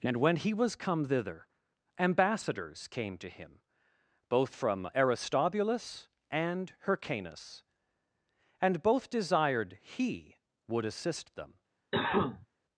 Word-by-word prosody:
And 120 +1 +1
when 160 +7 +5
he 205 +7 0
was 230 -1 +1
come 165 -6 -1
thither, 120 - -2 0.5
ambassadors 185 -1 +1
came 100 -7 -6
to - - -11
him, - - -18 0.7
both 125 +1 +3
from 95 -2 -1
Aristobulus 180 - +1 0.2
and 170 +5 -2
Hyrcanus, 100 - -4 1.0
and 185 -4 +3
both 235 +4 +3
desired 140 - +2
he 165 - -5 0.3
would 115 0 -1
assist 155 +8 -5
them. - - -13
155 Hz, 105 wpm, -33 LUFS, 115-190 Hz, 1.0 s, when